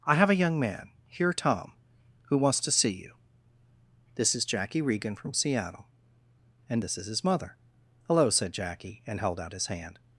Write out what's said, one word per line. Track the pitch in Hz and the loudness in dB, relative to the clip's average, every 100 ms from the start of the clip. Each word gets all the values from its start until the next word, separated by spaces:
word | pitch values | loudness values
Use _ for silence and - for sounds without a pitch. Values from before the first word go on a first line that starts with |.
"I | - | 4
have | 151 202 | 4 6
a | |
young | 190 175 160 | 4 2 2
man | 117 90 - - | -2 -4 -14 -20
here, | _ - 180 | _ -2 -2
Tom, | 170 151 101 - - _ _ - _ | 2 0 0 -4 -18 _ _ -20 _
who | - 143 | 0 2
wants | 139 - | 4 2
to | - | 2
see | - 113 | 2 2
you. | 95 - - _ _ _ _ _ _ _ _ _ | -2 -12 -20 _ _ _ _ _ _ _ _ _
This | - 113 | 0 0
is | 123 | 2
Jackie | - 107 98 160 | -2 -2 -2 -2
Regan | 143 107 110 | 0 0 -2
from | 101 147 | -6 -6
Seattle. | - 147 127 87 90 - _ _ _ _ _ _ _ _ | -2 0 0 -2 -10 -20 _ _ _ _ _ _ _ _
And | 117 | -2
this | 101 - | -2 -6
is | 92 | -6
his | 110 | -2
mother." | 185 185 - - _ _ _ _ - | 0 0 -4 -14 _ _ _ _ 2
"Hello," | 170 131 | 4 6
said | - 95 | 4 -2
Jackie, | 95 90 85 95 98 - | -4 -6 -8 -12 -14 -10
and | 104 | -4
held | 104 87 | -2 -4
out | 82 | -8
his | 95 - | -8 -6
hand. | 90 82 87 _ | -6 -10 -16 _